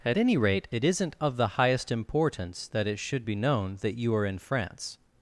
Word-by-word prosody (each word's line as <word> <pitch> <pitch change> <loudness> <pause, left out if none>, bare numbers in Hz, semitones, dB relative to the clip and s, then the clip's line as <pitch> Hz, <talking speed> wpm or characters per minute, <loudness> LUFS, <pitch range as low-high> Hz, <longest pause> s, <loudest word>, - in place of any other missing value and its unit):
"At 120 - +1
any 235 0 +4
rate 100 -6 +2
it 120 +3 -1
isn't 180 -2 +1
of 150 -4 0
the 120 -2 +2
highest 125 +4 +2
importance 115 - -2
that 105 -1 -1
it 105 -1 -2
should 130 0 -4
be 110 - -2
known 105 -4 0
that - - -2
you 120 -1 0
are 105 -1 +2
in 95 -1 -4
France. - - -5
120 Hz, 220 wpm, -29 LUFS, 105-140 Hz, -, any